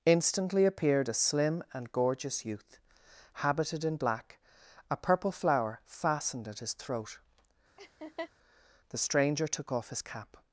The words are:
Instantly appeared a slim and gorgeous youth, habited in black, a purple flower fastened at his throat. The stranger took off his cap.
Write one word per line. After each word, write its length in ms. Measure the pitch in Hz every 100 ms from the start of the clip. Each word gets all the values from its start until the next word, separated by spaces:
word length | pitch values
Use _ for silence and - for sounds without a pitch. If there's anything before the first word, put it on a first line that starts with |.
Instantly 600 | - 170 - - 185 190
appeared 420 | 196 190 151 139 127
a 40 |
slim 500 | 110 - 147 151 165 -
and 180 | 131 120
gorgeous 520 | 123 127 127 139 -
youth, 360 | 113 104 - - _ _ - - -
habited 500 | - 143 147 156 160
in 140 | 160 156
black, 420 | 123 113 - - _ _ - - _
a 80 | 143
purple 340 | - 185 196
flower 480 | - 170 139 110 113
fastened 640 | _ - 165 151 - 127 107
at 100 | 104
his 160 | 113
throat. 460 | - - 123 107 - _ _ _ _ _ - 392 _ 302 - 330 _ _ _ _ _ _
The 100 | -
stranger 480 | - 147 143 151 156
took 260 | - -
off 180 | 127 -
his 120 | 123
cap. 360 | - 113 104 - _